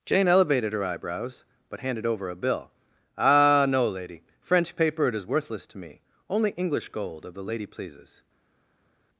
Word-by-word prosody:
Jane 190 -1 +3
elevated 145 - +4
her 105 -2 -1
eyebrows, 90 +6 -6 0.2
but - - -11
handed 125 -4 -4
over 105 -5 -2
a 90 - -7
bill. 90 - -3 0.5
"Ah, 145 0 +7
no, 130 -2 +3
lady. 90 -3 -8 0.2
French 175 -1 +1
paper 160 -1 +2
it 125 - -1
is 105 -4 -6
worthless - - -3
to - - -17
me. - - -14 0.3
Only 210 +1 +1
English 180 -5 -3
gold, 85 -7 -8
of 90 - -12
the 95 - -10
lady 110 +1 -5
pleases." 75 -8 -14
120 Hz, 170 wpm, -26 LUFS, 95-155 Hz, 0.5 s, Ah